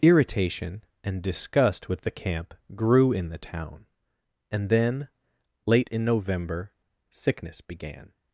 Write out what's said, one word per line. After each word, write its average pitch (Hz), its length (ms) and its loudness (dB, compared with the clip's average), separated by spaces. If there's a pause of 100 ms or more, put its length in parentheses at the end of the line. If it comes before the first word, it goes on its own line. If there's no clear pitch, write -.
Irritation 107 800 2 (200)
and 95 180 -4
disgust 98 680 0
with 92 140 -4
the - 80 -4
camp 85 460 -6 (200)
grew 123 360 4
in 92 180 -4
the 80 80 -10
town, 78 480 -12 (640)
and 101 200 -4
then, 120 400 0 (560)
late 117 240 2
in 113 160 -2
November, 92 680 -2 (380)
sickness - 500 -6
began. - 540 -14 (200)